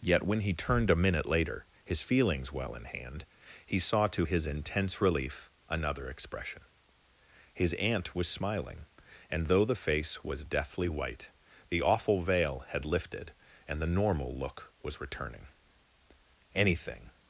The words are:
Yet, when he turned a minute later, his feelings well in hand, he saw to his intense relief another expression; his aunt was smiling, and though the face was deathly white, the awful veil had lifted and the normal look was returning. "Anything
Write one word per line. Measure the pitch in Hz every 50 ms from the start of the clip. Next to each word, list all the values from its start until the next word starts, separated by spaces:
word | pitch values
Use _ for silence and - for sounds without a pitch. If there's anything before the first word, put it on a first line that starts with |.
Yet, | - 90 85 - -
when | 90 107 110
he | 101 104 90
turned | - - - 123 120 110 95
a | 85
minute | 85 90 95 90 76 -
later, | - 80 85 82 76 55 - - _ _ _ _
his | - 92 -
feelings | - - 127 131 127 98 78 67 65 69
well | 71 65 65 58 58
in | 62 57
hand, | - - - 62 62 69 76 - _ _ - - - - - -
he | - 101 95
saw | - - - 107 107 104
to | - -
his | 85 76 90 85 78
intense | 76 71 73 71 - - 101 98 87 - -
relief | 101 92 85 71 67 64 - - - - _ _ _ -
another | 80 80 78 73 73 71 65 64
expression; | 65 - - - - - - - - - - _ _ _ _ _ _ _ _ _ _ _ _ _ - - - _ _
his | - 92 85 85 -
aunt | 95 110 117 95 90 - -
was | 123 117
smiling, | - - - - 101 107 92 67 - - 78 78 _ _ - - - - - - -
and | - 80 82
though | 78 90 95 107
the | 113 123 -
face | - - 76 78 78 - - -
was | - - 69 67 71
deathly | - 71 71 73 - - - 90 87
white, | 78 71 67 64 - - - - _ _ _ _ - - - _
the | 87 85
awful | 67 80 107 117 - - 104 92
veil | 85 92 92 90 82 73 67 64 -
had | - - 73 67
lifted | 76 82 87 - - - 50 - - - _ - - - - -
and | - 76 78
the | 78 80 87
normal | 95 104 107 87 73 64 64 65
look | 65 65 64 - - - - _ _
was | - 65 64 -
returning. | - 67 - - 65 60 57 - - - - _ _ _ _ _ _ _ _ _ _ _ - _ _ _ _ _ _ _ -
"Anything | 95 101 98 85 78 - - 58 50 - - - _ _